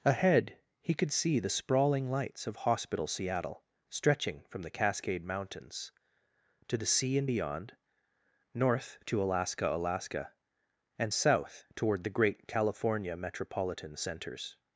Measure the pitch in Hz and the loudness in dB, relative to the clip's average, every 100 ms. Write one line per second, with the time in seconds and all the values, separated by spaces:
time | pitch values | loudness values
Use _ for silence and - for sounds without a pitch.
0 | 139 123 190 147 107 - _ _ - 160 | 4 4 6 6 4 -14 _ _ -4 0
1 | 156 - 165 139 92 - - 135 143 139 | 0 0 2 2 0 -4 2 4 4 2
2 | 131 131 127 - - 104 120 117 - 95 | 0 -2 -2 -6 -8 -2 2 2 0 -2
3 | 78 - 92 92 78 - _ _ _ - | -2 -4 -2 -2 -4 -10 _ _ _ 0
4 | 147 147 - 73 - 101 80 - 104 98 | 2 2 -2 -8 -10 -10 -8 0 0 0
5 | - 90 87 95 95 - - - - _ | -4 -4 -4 -6 -6 -12 -12 -12 -12 _
6 | _ _ _ _ _ _ - 113 107 - | _ _ _ _ _ _ -6 -2 2 0
7 | 131 135 139 113 78 78 107 - _ _ | 2 2 2 0 0 -4 -8 -18 _ _
8 | _ _ _ _ _ 117 131 120 - - | _ _ _ _ _ 0 2 2 -2 -14
9 | - 110 98 92 90 - 90 82 87 92 | -2 0 2 2 0 -2 0 0 0 -2
10 | - 73 - _ _ _ _ _ _ - | -4 -6 -6 _ _ _ _ _ _ -6
11 | 110 - 151 107 73 - _ - 110 101 | -4 2 2 2 0 -16 _ -2 0 0
12 | 101 101 107 - - 113 107 - 113 107 | -2 2 2 2 -4 0 0 0 -2 0
13 | 92 85 90 - 95 - 92 82 80 73 | -4 -4 -6 -6 -6 -2 -4 -4 -10 -8
14 | - 82 - 64 - - _ | -8 -6 -10 -10 -12 -16 _